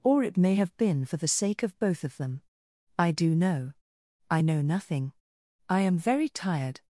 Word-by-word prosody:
Or 270 Hz, +2 st, +5 dB
it 210 Hz, -4 st, -5 dB
may 185 Hz, +1 st, +5 dB
have 195 Hz, -3 st, 0 dB
been 175 Hz, -, +1 dB
for 155 Hz, +6 st, -5 dB
the 160 Hz, -, -4 dB
sake 205 Hz, +7 st, +1 dB
of 195 Hz, -5 st, -3 dB
both 185 Hz, -8 st, 0 dB
of 140 Hz, -3 st, -7 dB
them. 130 Hz, -1 st, -6 dB, 0.6 s
I 175 Hz, -1 st, +4 dB
do 165 Hz, 0 st, +2 dB
know. 160 Hz, -6 st, 0 dB, 0.6 s
I 160 Hz, -1 st, +3 dB
know 160 Hz, -2 st, +2 dB
nothing. 155 Hz, -4 st, -2 dB, 0.6 s
I 185 Hz, +1 st, +3 dB
am 185 Hz, -2 st, +3 dB
very 260 Hz, -, +1 dB
tired. 150 Hz, -, -4 dB
175 Hz, 190 wpm, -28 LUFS, 150-195 Hz, 0.6 s, Or